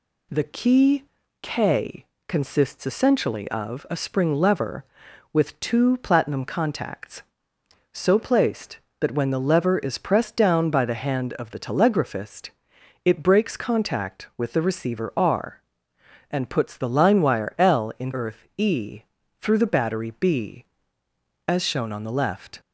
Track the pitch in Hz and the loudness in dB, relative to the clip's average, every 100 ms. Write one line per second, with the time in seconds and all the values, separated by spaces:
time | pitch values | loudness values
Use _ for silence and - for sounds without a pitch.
0 | _ _ _ 135 147 - 240 254 277 285 | _ _ _ -4 -4 -2 4 6 4 2
1 | _ _ _ _ - - 202 123 - - | _ _ _ _ -8 0 2 2 -2 -12
2 | _ _ - 156 135 - 135 - - - | _ _ -4 -4 0 0 0 -2 -8 0
3 | 262 269 131 107 101 113 107 127 - 170 | 2 4 0 -4 -6 -6 -6 -8 -8 -8
4 | - 202 170 143 185 196 110 - - _ | -4 0 0 2 2 2 -2 -6 -14 _
5 | - - _ 156 156 - - 233 247 254 | -20 -20 _ 0 0 -4 -2 2 2 0
6 | - 170 - 139 127 - 156 - - - | 2 2 2 -4 -4 -4 -4 -4 -10 -12
7 | - - _ _ _ _ _ _ _ - | -16 -20 _ _ _ _ _ _ _ -4
8 | - 208 - 233 127 - - - _ _ | 2 2 2 2 2 -2 -18 -20 _ _
9 | 151 143 135 131 135 165 180 185 139 - | -2 0 0 0 2 2 2 -2 -4 -8
10 | - 208 - - 202 165 165 143 120 113 | 0 0 0 2 2 4 2 0 0 -2
11 | 139 131 127 - 113 104 - 123 240 196 | -2 -4 -4 -8 -10 -10 -6 2 2 2
12 | 123 98 104 - - _ _ _ _ _ | -2 -6 -10 -16 -20 _ _ _ _ _
13 | 180 175 160 196 226 - - 226 214 117 | 0 2 4 4 2 -6 -2 0 0 -4
14 | 95 - - - 120 - 180 - 127 113 | -4 -10 -20 -6 -2 0 0 -2 -6 -4
15 | 113 - 175 120 - - _ _ _ _ | -4 0 2 0 -4 -16 _ _ _ _
16 | _ - _ 143 123 - - - 123 127 | _ -20 _ -6 -2 -2 -2 -4 -2 2
17 | 180 208 147 117 104 - 185 139 110 - | 4 4 4 0 -2 2 2 2 -2 -6
18 | 127 131 113 - _ - 214 143 104 110 | -6 -4 -6 -8 _ -4 -2 -2 -4 -12
19 | _ _ _ _ - 214 214 139 113 110 | _ _ _ _ 0 2 2 2 0 -4
20 | 113 113 185 143 101 107 _ _ _ _ | -6 -2 0 0 -4 -12 _ _ _ _
21 | _ _ _ _ - 180 - 139 113 104 | _ _ _ _ -4 -2 -2 -4 -4 -6
22 | 110 127 123 90 - - _ | -4 -2 -2 -4 -14 -20 _